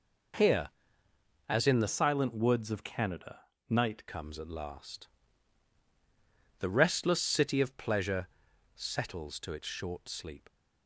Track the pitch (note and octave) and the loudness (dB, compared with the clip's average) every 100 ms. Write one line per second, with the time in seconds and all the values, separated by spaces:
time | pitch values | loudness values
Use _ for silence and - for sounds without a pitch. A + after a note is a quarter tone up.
0 | _ _ _ - G3+ G2+ D2 _ _ _ | _ _ _ 4 4 4 0 _ _ _
1 | _ _ _ _ - A2+ C#3 B2 G#2 - | _ _ _ _ -2 2 4 4 2 2
2 | D3 C#3+ C3 A2+ A#2 A#2+ G#2+ G#2+ - - | 2 4 0 2 4 4 2 -6 -4 -2
3 | G#2 E2+ - - _ _ _ A2+ A#2+ G#2 | -2 -2 -10 -16 _ _ _ 2 2 -4
4 | - E2 D2+ D2+ D#2+ D#2+ D2 C#2 - - | -10 -8 -8 -10 -8 -6 -8 -10 -16 -18
5 | - _ _ _ _ _ _ _ _ _ | -20 _ _ _ _ _ _ _ _ _
6 | _ _ _ _ _ _ F#2 G#2+ D#3 - | _ _ _ _ _ _ -2 4 4 4
7 | F3 E3+ - - C#3+ C3+ C3 - - G#2 | 0 0 0 2 2 2 -2 -4 -2 0
8 | F#2+ F#2+ F2+ _ _ _ _ - - - | 0 -2 -4 _ _ _ _ -12 -6 -6
9 | A#2+ F2+ D2+ - - D2+ - - F2+ F2 | -4 -8 -8 -10 -8 -8 -8 -8 -6 -8
10 | - - E2 D2 - _ _ _ | -10 -10 -10 -12 -18 _ _ _